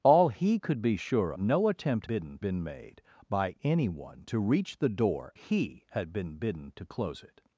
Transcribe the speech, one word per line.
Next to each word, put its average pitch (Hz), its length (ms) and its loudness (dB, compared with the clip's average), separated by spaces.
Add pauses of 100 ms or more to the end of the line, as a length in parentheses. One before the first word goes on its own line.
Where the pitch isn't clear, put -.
All 160 260 8
he 196 300 0
could 135 220 -2
be 110 160 2
sure 92 400 0
no 143 300 2
attempt 139 400 -2
bidden 82 380 -4
been 90 220 -2
made 67 380 -12 (280)
by 98 340 -2
anyone 92 640 -2
to 117 140 -2
reach 131 380 0
the 143 120 2
door 92 440 0
he - 580 -4
had 87 220 -4
been 87 240 -6
bidden 80 400 -6
to 98 80 -12
close 92 380 -8
it. - 180 -20 (180)